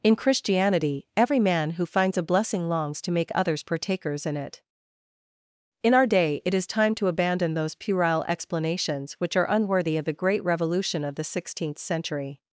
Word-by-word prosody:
In 220 +1 +7
Christianity, 190 - +1
every 245 +6 +4
man 170 -7 +2
who 175 +1 -2
finds 190 +2 +1
a 180 - +1
blessing 185 +1 +1
longs 155 -3 -3
to 180 - -3
make 170 -1 0
others 165 -5 0
partakers 165 -3 -4
in 155 -2 -2
it. 145 -1 -9 1.2
In 230 +2 +5
our 260 +1 +7
day 170 -9 +2
it 180 +2 0
is 185 -1 +1
time 215 +2 +2
to 210 -3 -1
abandon 180 -1 +1
those 155 -1 -3
puerile 175 -6 0
explanations 165 -4 -3
which 175 0 -3
are 180 -1 +4
unworthy 190 -7 +1
of 155 - -4
the 160 - -1
great 190 +6 0
revolution 170 -1 0
of 145 -1 -5
the 155 - -5
sixteenth 155 -2 -4
century. 145 -5 -4
175 Hz, 175 wpm, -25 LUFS, 160-190 Hz, 1.2 s, In